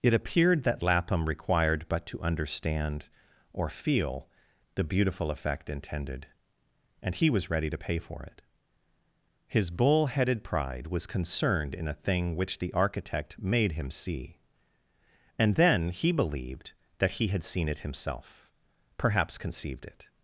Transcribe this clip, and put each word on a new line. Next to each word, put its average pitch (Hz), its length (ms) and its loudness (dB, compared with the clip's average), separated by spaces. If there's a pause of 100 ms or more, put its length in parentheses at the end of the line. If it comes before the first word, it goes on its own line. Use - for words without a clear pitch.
It 117 120 6
appeared 165 480 4
that - 180 0
Lapham 87 460 2
required 80 600 2
but 85 200 -2
to - 140 -8
understand 78 880 -2 (440)
or 85 160 -2
feel 78 580 -2 (480)
the 95 80 0
beautiful 90 460 0
effect 71 400 -4
intended, 71 580 -6 (760)
and 98 100 -2
he 160 160 2
was 107 220 0
ready 80 180 0
to 80 80 -4
pay 85 220 -4
for - 240 -10
it. - 180 -18 (1040)
His 101 220 2
bull 143 380 4
headed 127 360 0
pride 67 440 -4
was 85 180 -2
concerned 87 680 0
in 82 120 -4
a 76 60 -2
thing 87 420 0
which 95 240 -2
the 90 140 -4
architect 92 680 -2
made 107 340 2
him 69 180 -4
see, 67 480 -4 (960)
and 107 180 4
then 104 340 6
he 151 220 0
believed 73 640 -2 (240)
that 95 140 2
he - 160 0
had 92 160 0
seen 82 260 0
it 76 100 -2
himself, - 680 -6 (460)
perhaps 104 400 0
conceived - 480 -6
it. - 260 -18 (140)